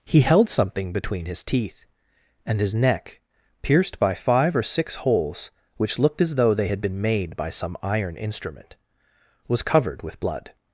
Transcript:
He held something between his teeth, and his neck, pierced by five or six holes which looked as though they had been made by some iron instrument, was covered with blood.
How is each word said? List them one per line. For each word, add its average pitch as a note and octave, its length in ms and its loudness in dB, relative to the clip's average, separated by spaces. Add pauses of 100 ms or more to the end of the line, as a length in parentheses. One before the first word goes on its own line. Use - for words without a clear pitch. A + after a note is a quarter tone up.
He - 180 6
held F3 280 6
something G2 420 0
between F2+ 360 -4
his F2 160 -4
teeth, - 420 -4 (580)
and G#2+ 160 -2
his G2+ 140 0
neck, A#2 480 0 (400)
pierced E3 380 2
by F#2+ 160 2
five C3+ 400 0
or A#2 80 0
six - 320 -2
holes E2+ 560 -2 (260)
which - 220 -2
looked D3 220 2
as D#3+ 140 0
though A#2 200 4
they G2+ 140 -2
had G2+ 140 -2
been G2 200 -4
made G2+ 340 -2
by D#2 140 -6
some D#2+ 320 -6
iron G2 340 -4
instrument, G2+ 600 -10 (720)
was A#2+ 140 0
covered A#2 400 0
with - 180 -12
blood. E2 320 -6 (220)